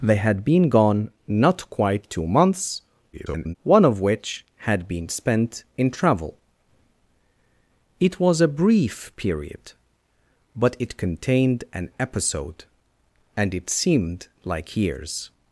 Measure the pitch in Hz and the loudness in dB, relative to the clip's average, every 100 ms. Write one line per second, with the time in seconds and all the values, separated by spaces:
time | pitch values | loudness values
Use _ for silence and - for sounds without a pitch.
0 | 107 104 110 98 107 170 170 113 107 104 | 2 2 2 0 2 4 4 4 4 2
1 | 107 _ - 104 143 180 - - 101 101 | -2 _ -4 2 2 0 -6 -2 0 0
2 | _ - 82 117 185 185 - - _ _ | _ -6 0 2 2 0 -6 -10 _ _
3 | _ - - 78 78 85 - 208 165 101 | _ -14 -8 -6 -6 -8 4 6 6 4
4 | 98 107 - - _ _ - 101 90 87 | 0 0 -4 -14 _ _ -2 -2 -2 -8
5 | 82 - - 110 117 - _ - 131 - | -6 -6 0 0 0 -4 _ -2 -2 2
6 | 180 101 78 - _ _ _ _ _ _ | 0 0 -4 -12 _ _ _ _ _ _
7 | _ _ _ _ _ _ _ _ _ _ | _ _ _ _ _ _ _ _ _ _
8 | 185 - 180 160 165 143 190 226 127 - | -2 2 0 4 2 4 4 4 2 -4
9 | - - 98 78 76 - - _ _ _ | -16 -6 -4 -4 -6 -14 -18 _ _ _
10 | _ _ _ _ _ - 123 - 120 - | _ _ _ _ _ -2 -2 -2 -10 -4
11 | 92 80 - 131 131 120 - 92 87 - | -4 -4 0 2 2 0 -6 -10 -10 -6
12 | 127 104 - 78 73 - - _ _ _ | -6 -4 -4 -6 -10 -14 -20 _ _ _
13 | _ _ _ - 101 90 - - 180 147 | _ _ _ -4 -2 -2 -6 -2 2 2
14 | 82 90 - _ 90 85 - 110 95 67 | 0 -8 -14 _ -8 -8 -6 -2 -2 -4
15 | 76 - - _ _ | -10 -12 -14 _ _